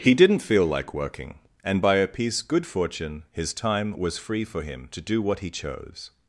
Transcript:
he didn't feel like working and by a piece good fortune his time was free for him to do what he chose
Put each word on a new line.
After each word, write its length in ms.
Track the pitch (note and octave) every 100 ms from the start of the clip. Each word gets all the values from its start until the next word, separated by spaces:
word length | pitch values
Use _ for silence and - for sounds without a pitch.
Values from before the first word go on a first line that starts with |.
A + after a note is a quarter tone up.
he 140 | -
didn't 240 | C#3+ F#3 G#3
feel 260 | - G#2+
like 300 | E2+ C#2 C#2
working 400 | D2 C#2 - C2 - _ _
and 160 | G2 G2
by 180 | G2 G2
a 100 | F#2+
piece 340 | - A#2 A2+
good 240 | - E3+
fortune 560 | E3 F#2+ E2+ - D#2+ D2+ -
his 220 | - D#2+
time 400 | - A2+ G#2 G#2 G2
was 200 | F2 -
free 280 | - A2 G#2+
for 160 | E2+
him 260 | D2+ B1+ B1+
to 100 | -
do 200 | D#2+ A2+
what 180 | G2+ G2
he 100 | F2+
chose 640 | - D2+ C2+ - E2+ - _